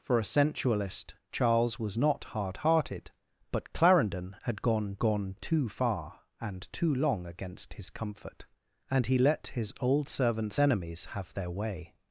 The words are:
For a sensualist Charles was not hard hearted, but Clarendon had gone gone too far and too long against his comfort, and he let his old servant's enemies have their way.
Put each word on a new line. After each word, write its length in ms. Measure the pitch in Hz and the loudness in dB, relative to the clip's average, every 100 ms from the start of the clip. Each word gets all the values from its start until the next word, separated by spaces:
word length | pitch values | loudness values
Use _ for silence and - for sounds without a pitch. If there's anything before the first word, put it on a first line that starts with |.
For 160 | - 120 | 0 2
a 60 | |
sensualist 880 | 107 147 147 143 131 107 98 - - - _ | 4 4 4 2 0 0 0 -2 -2 -14 _
Charles 460 | - 120 117 120 - | 0 2 4 2 0
was 180 | 110 | -2
not 280 | 98 147 - | 0 0 0
hard 320 | - 110 95 - | -4 -4 -4 -2
hearted, 540 | 127 160 - 92 - _ _ _ _ | 2 2 0 -8 -12 _ _ _ _
but 200 | 110 - | -6 -4
Clarendon 640 | - 175 180 107 95 90 - | 2 6 6 2 -2 -6 -6
had 200 | - 107 | -6 -2
gone 340 | 123 110 104 95 | 0 0 -2 0
gone 360 | 113 104 98 95 | 0 0 -2 -6
too 260 | - 160 117 | 0 0 0
far 540 | - 123 95 76 - _ _ | 0 0 0 -6 -16 _ _
and 320 | 110 92 - | -8 -6 -8
too 240 | - 170 | -2 0
long 320 | 131 147 101 87 | 2 0 -2 -6
against 460 | 87 92 87 - | -8 -8 -6 -6
his 180 | - 95 | -6 -6
comfort, 540 | - 107 104 - _ - _ _ _ _ | -4 -6 -6 -14 _ -20 _ _ _ _
and 180 | 135 123 | 0 2
he 120 | 127 | 4
let 300 | 131 156 - | 4 2 -4
his 240 | 123 107 - | -4 -4 -2
old 260 | 123 143 143 | 0 0 2
servant's 540 | - 123 110 107 - | 2 2 0 0 2
enemies 460 | 143 110 85 85 | 2 2 -2 -4
have 280 | - 101 92 | -4 -6 -6
their 160 | - 87 | -6 -6
way. 460 | 87 110 87 76 _ _ | -4 -4 -6 -10 _ _